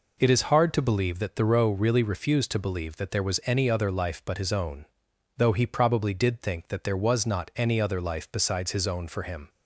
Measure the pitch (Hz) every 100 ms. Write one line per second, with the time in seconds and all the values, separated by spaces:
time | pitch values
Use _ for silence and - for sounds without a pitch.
0 | _ _ 127 123 - 151 165 156 123 104
1 | 92 87 101 - 110 117 113 98 110 123
2 | 107 92 - 147 123 110 95 90 80 82
3 | 98 104 98 92 - 123 131 113 104 92
4 | 90 82 - 92 92 104 85 71 73 _
5 | _ _ _ - 120 104 120 - 120 117
6 | 104 92 123 117 - 85 - 98 - 95
7 | 107 123 113 95 85 - 117 113 104 95
8 | 87 82 - - - 92 92 104 92 90
9 | 85 - 95 82 76 _